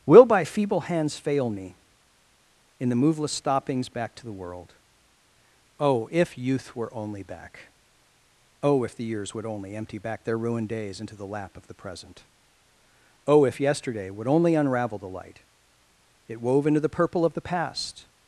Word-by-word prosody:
Will 250 - +14
by 215 -7 +4
feeble 205 +6 -1
hands 155 -4 -2
fail 145 -5 -1
me 95 -4 -10 1.0
in 125 - -1
the 120 - 0
moveless 150 +3 +2
stoppings 135 -2 -1
back 115 -2 -8
to - - -18
the 115 - -11
world? 90 -2 -14 1.1
Oh! 135 -6 +2
if 170 -5 0
youth 130 0 -4
were 115 0 -6
only 105 -3 -9
back! - - -17 0.9
Oh! 140 -4 +3
if - - -8
the 120 - -10
years 110 -2 -6
would 110 0 -8
only 105 -2 -9
empty 110 0 -10
back 110 +2 -8
their 115 -1 -2
ruined 115 -2 -3
days 110 -3 -8
into 105 0 -12
the 100 -1 -12
lap 100 -2 -10
of - - -21
the - - -18
Present! - - -16 1.0
Oh! 145 +1 +8
if 125 - -1
yesterday 135 -8 -2
would 110 +6 -8
only 165 +3 +5
unravel 125 -7 0
the 95 -1 -13
light 90 -1 -15 0.9
it 115 0 -12
wove 130 +5 +2
into 150 0 +4
the 155 - +1
purple 170 0 0
of 165 - +2
the 170 - -7
Past 175 -3 -5
120 Hz, 175 wpm, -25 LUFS, 105-150 Hz, 1.1 s, Will